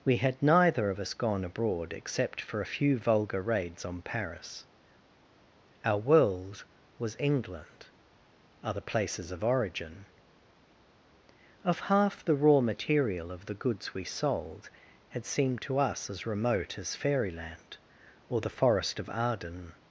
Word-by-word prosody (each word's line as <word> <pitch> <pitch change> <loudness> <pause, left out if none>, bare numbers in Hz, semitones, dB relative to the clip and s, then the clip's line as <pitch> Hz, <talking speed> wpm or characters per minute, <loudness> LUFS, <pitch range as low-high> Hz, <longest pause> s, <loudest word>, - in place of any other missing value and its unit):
We 130 -3 +4
had 130 0 0
neither 155 - +6
of 95 0 -3
us 95 - -4
gone 105 -5 -1
abroad 90 -3 -3
except - - -3
for - - -5
a - - -3
few 145 -2 +2
vulgar 105 -4 +1
raids 95 -6 -2
on 90 0 -7
Paris; - - -7 1.2
our 105 -2 +3
world 100 - +3 0.3
was 115 -2 -5
England, 120 - -2 0.8
other - - -4
places 90 -1 -3
of 90 +2 -7
origin 100 -6 -1 1.6
of 175 -1 +1
half 200 0 +2
the 160 - +4
raw 145 0 +7
material 110 - 0
of 90 +2 -11
the 105 - -5
goods 105 -1 -3
we 95 - -6
sold - - -3 0.4
had 120 -2 -7
seemed 130 -4 0
to 135 -1 -2
us 140 -1 0
as 100 -2 -7
remote 115 +2 -1
as - - -4
fairyland 85 - -3 0.5
or - - -1
the - - -3
forest - - +2
of - - -7
Arden. 90 -8 -4
110 Hz, 140 wpm, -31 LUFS, 90-135 Hz, 1.6 s, raw